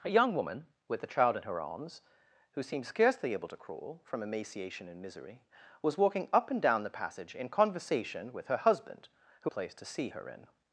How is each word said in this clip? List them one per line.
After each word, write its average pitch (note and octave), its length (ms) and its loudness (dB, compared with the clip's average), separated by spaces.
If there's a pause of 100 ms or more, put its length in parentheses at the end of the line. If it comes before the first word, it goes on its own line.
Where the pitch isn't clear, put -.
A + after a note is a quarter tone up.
A E3+ 60 -4
young A3+ 240 4
woman, A#2 320 -4 (220)
with A2+ 160 -2
a A2+ 40 -8
child A#2+ 300 4
in G2 60 -6
her F2+ 180 -4
arms, F2 400 -8 (520)
who C#3 100 -2
seemed C3+ 220 -4
scarcely A3 480 2
able F2 140 -4
to E2+ 80 -12
crawl, C3+ 480 -12
from A#2 200 -6
emaciation G#2 640 -6
and F2 120 -14
misery, F#2 400 -12 (400)
was D3+ 160 2
walking G3 360 4
up A#3+ 160 4
and C4+ 120 0
down A#2 220 4
the G2+ 60 -4
passage - 460 -8
in B2 140 -6
conversation C#3 840 0
with A2 140 -10
her B2+ 100 0
husband, - 520 2 (320)
who - 100 -2
place F#2 300 -4
to - 100 -16
see B2 240 -4
her - 200 -10
in. - 180 -14 (260)